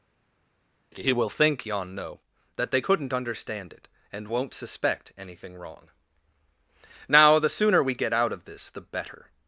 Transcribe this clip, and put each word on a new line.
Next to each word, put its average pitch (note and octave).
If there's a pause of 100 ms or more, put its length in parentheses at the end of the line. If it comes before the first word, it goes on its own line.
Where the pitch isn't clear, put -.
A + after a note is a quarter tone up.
(960)
He A#2+
will A#2
think, D3+
yon F#2+
know, E2+ (360)
that B2
they C3
couldn't D3
understand A2
it, - (220)
and G#2
won't A#2+
suspect -
anything F#2
wrong. F2 (1160)
Now, D3+
the D3+
sooner G3+
we C3
get A#2
out A#2
of F2+
this -
the F#2+
better." - (160)